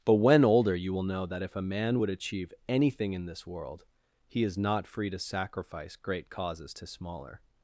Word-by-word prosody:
But 110 - +7
when 135 +7 +8
older 110 -4 +6
you 90 +2 -4
will 95 0 -2
know 95 0 -3
that 90 +1 -6
if 95 - -9
a 95 - -4
man 105 +6 0
would 110 -3 +1
achieve 95 -1 -6
anything 130 -6 +2
in 90 -1 -7
this 85 +1 -11
world, 90 -1 -11 0.4
he 115 - -1
is 100 -2 -2
not 100 +1 0
free 105 -3 -4
to 95 0 -8
sacrifice 95 +1 -6
great - - -6
causes - - -7
to - - -13
smaller. 85 -1 -12
95 Hz, 205 wpm, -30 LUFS, 95-110 Hz, 0.4 s, when